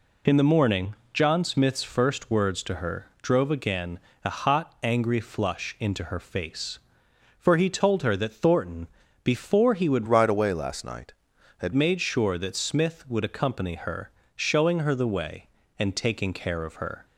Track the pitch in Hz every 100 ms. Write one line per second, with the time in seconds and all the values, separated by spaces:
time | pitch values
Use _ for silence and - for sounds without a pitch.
0 | _ _ - 143 143 160 127 95 95 -
1 | _ - 151 165 175 - 135 131 - -
2 | 131 135 - 110 98 92 - 90 87 90
3 | - _ - 127 139 147 110 92 87 87
4 | _ _ 101 - - 143 165 _ 120 120
5 | 117 120 - - 98 87 - - 110 95
6 | 90 90 - 98 80 - - - _ _
7 | _ _ _ _ - 165 185 - 196 196
8 | 127 98 110 - 165 170 87 82 82 _
9 | _ _ - 123 - 202 240 185 175 131
10 | 110 117 110 104 104 85 69 - 60 58
11 | - _ _ _ _ _ 90 123 156 185
12 | - 131 104 87 92 - - 143 160 -
13 | 131 113 104 - 139 - 92 85 - 90
14 | - _ _ - - 151 165 175 147 131
15 | 123 95 78 87 _ _ _ - 101 -
16 | 120 107 95 87 92 85 80 - 85 -
17 | -